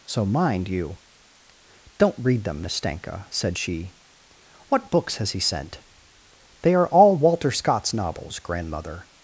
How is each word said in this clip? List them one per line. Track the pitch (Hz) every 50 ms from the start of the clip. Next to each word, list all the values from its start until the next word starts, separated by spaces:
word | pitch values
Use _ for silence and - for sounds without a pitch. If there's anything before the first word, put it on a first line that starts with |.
| _
So | - - 120 104
mind | 95 110 151 180 156 107 90 92
you | 95 92 92 85 73 80 - _ _ - - - - - - - - - - - - - - - - _
don't | - 208 202 -
read | - 120 131 127 113 104
them, | 95 76 73
Nastenka,' | 85 82 - - - - 71 - - - - 95 95 -
said | - - - 95 87
she.' | - - - 87 80 87 95 - - - - - _ - - - - - - - - - -
What | 277 262 262 -
books | - 175 - - - -
has | 110 -
he | - -
sent?'"' | - - 95 76 71 - - - - - - - - - - - - - - - - - - -
They | - 165 180
are | 180 180 -
all | - 175 208 202 190
Walter | 147 147 170 170 170 - 139
Scott's | 113 - - 151 131 104 - - -
novels, | 113 95 85 - - - 82 - -
grandmother.' | - - 87 87 82 82 78 76 76 78 78 90 - - - -